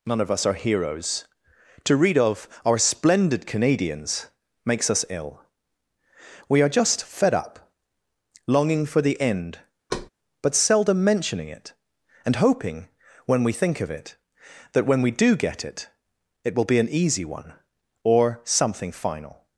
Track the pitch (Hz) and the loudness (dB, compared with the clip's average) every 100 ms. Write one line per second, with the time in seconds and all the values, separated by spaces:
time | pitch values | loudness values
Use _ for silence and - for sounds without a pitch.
0 | - 117 101 98 101 95 117 101 80 78 | -2 -2 0 0 0 0 0 0 -2 -6
1 | 82 - - _ _ _ _ - - 139 | -6 -8 -10 _ _ _ _ -12 0 2
2 | 185 151 113 104 - - 117 117 - - | 4 4 2 0 -10 -4 0 2 0 2
3 | 156 196 185 120 - 107 120 123 87 73 | 2 4 2 0 -4 -2 0 0 -2 -6
4 | 76 - - _ _ _ - 117 - 104 | -8 -10 -10 _ _ _ -4 -2 -2 -2
5 | - 90 76 - _ _ _ _ _ _ | -4 -8 -10 -14 _ _ _ _ _ _
6 | _ _ - - - 143 143 185 226 - | _ _ -20 -20 0 4 4 2 0 -2
7 | - - 190 101 - - _ _ _ _ | -6 0 2 2 -4 -20 _ _ _ _
8 | _ _ _ - - 135 151 160 147 156 | _ _ _ -12 0 2 2 0 0 0
9 | 143 - 135 95 85 - _ _ _ - | 0 0 0 -2 -6 -14 _ _ _ -10
10 | - _ _ _ 143 - - 214 208 190 | -10 _ _ _ -2 0 2 4 4 2
11 | 190 208 160 92 76 76 - _ _ _ | 2 2 -2 -6 -8 -14 -18 _ _ _
12 | _ _ - 120 226 262 92 80 92 _ | _ _ -4 2 2 2 -4 -8 -16 _
13 | _ - - 127 117 113 185 151 85 78 | _ -12 -2 0 0 0 -2 -2 -6 -8
14 | - - _ _ - - - 135 120 131 | -14 -20 _ _ -20 -20 -2 0 2 2
15 | 123 120 240 208 82 - 73 - - _ | 2 2 2 2 -2 -6 -12 -14 -18 _
16 | _ _ _ _ 120 120 113 123 113 151 | _ _ _ _ -4 -2 2 2 2 0
17 | 175 98 80 73 82 - _ _ _ _ | -2 -2 -8 -12 -14 -20 _ _ _ _
18 | 113 117 120 113 - - 127 98 90 - | 2 4 2 -2 -4 -2 -2 -4 -10 -6
19 | 95 78 71 - _ | -8 -6 -14 -20 _